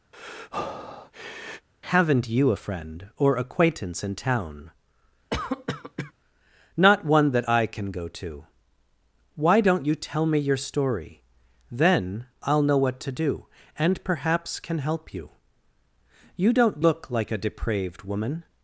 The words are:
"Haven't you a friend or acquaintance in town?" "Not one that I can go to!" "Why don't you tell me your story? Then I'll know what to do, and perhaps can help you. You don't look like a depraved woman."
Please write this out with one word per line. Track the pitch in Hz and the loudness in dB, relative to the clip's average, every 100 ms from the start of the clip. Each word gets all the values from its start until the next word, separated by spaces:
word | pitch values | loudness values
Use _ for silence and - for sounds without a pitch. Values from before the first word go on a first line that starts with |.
| _ - - - - - - - - - - - - - - - _ _ - | _ -20 -18 -16 -10 -8 -8 -10 -14 -18 -20 -18 -16 -14 -14 -16 _ _ 0
"Haven't | 180 160 131 117 | 2 4 4 2
you | 117 139 | 2 2
a | |
friend | 98 - 90 80 80 95 _ | 2 -2 -6 -8 -12 -14 _
or | 139 123 | 2 2
acquaintance | 127 - 165 - 92 87 | -4 2 2 2 -8 -6
in | 101 | -6
town?" | 98 135 123 82 73 78 _ _ _ _ _ _ - - 262 - 143 135 - 147 _ _ _ _ _ _ - | -4 -2 -2 -2 -12 -16 _ _ _ _ _ _ -6 -4 -6 -6 -10 -10 -12 -12 _ _ _ _ _ _ 4
"Not | 190 208 | 6 6
one | 147 151 147 | 4 4 4
that | 123 117 | 2 2
I | 117 | 2
can | 110 - 101 | 0 -4 -6
go | 90 85 | -6 -8
to!" | - 87 73 - _ _ _ _ _ _ _ _ | -8 -10 -10 -16 _ _ _ _ _ _ _ _
"Why | - 156 214 | -2 4 4
don't | 196 180 139 | 4 2 0
you | |
tell | 151 - 156 160 | -4 -4 -2 2
me | 151 | 2
your | 139 131 | 2 -2
story? | - 147 135 104 76 - _ _ _ _ _ | -2 -2 0 -2 -6 -18 _ _ _ _ _
Then | 120 170 160 92 104 123 _ | 2 4 4 0 -6 -10 _
I'll | - 151 | 0 2
know | 147 139 | 4 4
what | 131 127 | 2 -2
to | - | -10
do, | 123 156 95 - _ - - | -4 -2 -2 -10 _ -20 -2
and | 160 185 | 0 0
perhaps | - 160 151 170 - - | -2 -2 0 -2 -2 -12
can | - 165 | -6 -4
help | 139 160 - | -2 -4 -6
you. | 92 73 _ _ _ _ _ _ _ _ _ - | -12 -12 _ _ _ _ _ _ _ _ _ -18
You | - 196 | 0 2
don't | 240 233 147 | 4 2 4
look | 165 156 - | 2 2 -2
like | 120 107 | -2 -2
a | 107 | -2
depraved | 104 - - 104 92 - | -4 -2 -2 0 -2 -6
woman." | 95 101 110 160 - _ | -6 -2 -2 -4 -10 _